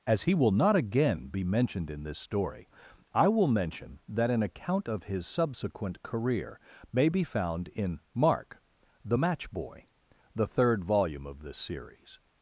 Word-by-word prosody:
As 110 -3 +3
he 175 - +4
will 130 - +5
not 205 - +5
again 100 - +2
be 95 +8 -4
mentioned 95 -4 0
in 75 0 -9
this 75 -1 -8
story, - - -4 0.5
I - - +6
will 205 -2 +5
mention 105 -9 -2
that 115 +3 +1
an 120 -2 +2
account 180 - -2
of 105 -6 -4
his 95 -3 -5
subsequent 130 - -3
career 115 -2 -3 0.3
may 130 +6 +5
be 185 +2 +2
found 90 - -3
in 90 -8 -4
"Mark, - - +2 0.4
the 120 +2 +1
Match 170 +5 0
Boy," - - -9 0.5
the - - +1
third 120 -6 +3
volume 85 -9 +1
of 70 +1 -12
this 70 -2 -11
series. - - -9
110 Hz, 165 wpm, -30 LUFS, 90-130 Hz, 0.5 s, I